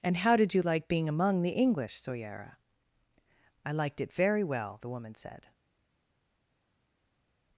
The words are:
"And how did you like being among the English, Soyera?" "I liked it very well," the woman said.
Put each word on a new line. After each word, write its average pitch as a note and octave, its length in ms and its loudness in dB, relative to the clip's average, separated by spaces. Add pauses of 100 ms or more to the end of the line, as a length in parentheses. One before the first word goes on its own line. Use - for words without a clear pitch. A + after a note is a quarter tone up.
"And F3+ 140 0
how A3+ 180 4
did G#3+ 180 4
you F#3 80 4
like E3 260 0
being D#3+ 200 0
among F3+ 360 2
the F3 80 2
English, G3+ 500 0
Soyera?" G#2+ 540 -10 (1080)
"I D3 80 -6
liked D3 300 -2
it B2+ 100 -4
very G#3 320 2
well," A2+ 360 -4
the B2 80 -10
woman A#2 260 -10
said. - 340 -14 (2000)